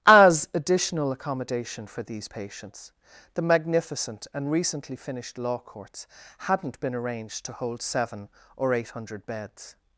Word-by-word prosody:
As 190 -6 +12
additional 170 -3 +2
accommodation 125 -4 -5
for 105 - -9
these 110 -3 -9
patients, 100 -2 -12 0.4
the 175 - -2
magnificent 165 -8 +1
and 140 0 -4
recently 155 -4 0
finished 125 -2 -9
Law 120 0 -2
Courts - - -14 0.3
hadn't 185 -9 -1
been 135 -4 -3
arranged 120 -3 -6
to - - -7
hold 120 -2 -6
seven 105 -5 -3 0.3
or 130 -1 +1
eight 120 0 -2
hundred 110 -4 -11
beds. 110 -3 -10
125 Hz, 140 wpm, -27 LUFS, 115-155 Hz, 0.4 s, As